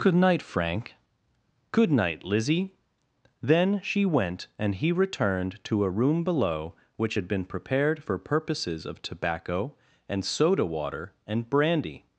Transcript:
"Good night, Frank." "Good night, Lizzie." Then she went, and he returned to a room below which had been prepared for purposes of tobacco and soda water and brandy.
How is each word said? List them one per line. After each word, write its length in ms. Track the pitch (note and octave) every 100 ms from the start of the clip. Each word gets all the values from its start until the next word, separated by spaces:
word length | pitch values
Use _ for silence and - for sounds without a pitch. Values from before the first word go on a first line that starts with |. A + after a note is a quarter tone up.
"Good 140 | G3
night, 260 | F3 F#3 E3+
Frank." 540 | - - E2+ F#2 - - _ _ _ _ _ _ _
"Good 200 | - A3
night, 320 | C3+ F2 D#2
Lizzie." 500 | F#2 G#2 A#2 E3 F#3+ _ _ _ _ _ _ _
Then 420 | A#2 E3 F#3 G3+
she 200 | - G3+
went, 440 | G3 D3 F2+ F#2 - -
and 160 | G#2+
he 180 | F#2+ D#3+
returned 720 | F3 F#3+ - A2 F#2 F#2 F#2+
to 180 | - G#2+
a 80 | G2
room 340 | F#2+ C3 E3
below 500 | E3 E3 F#2+ D#2 D#2+ - _ -
which 200 | A2
had 140 | A2 F2
been 160 | G2
prepared 600 | F2+ F2+ - C3 D3 D#3
for 160 | - F#2
purposes 680 | - D3+ D#3 D3+ - D#2+
of 160 | D#2+ E2
tobacco 720 | - E2 E2+ D#2+ - F2+ B2+ _ _ _ -
and 160 | G2
soda 400 | - - D#3 F#3
water 480 | F#2 D#2+ C#2+ D2 G2 _
and 240 | - A2 A2+
brandy. 560 | C#3 D#3 E3 A2+ C3+ _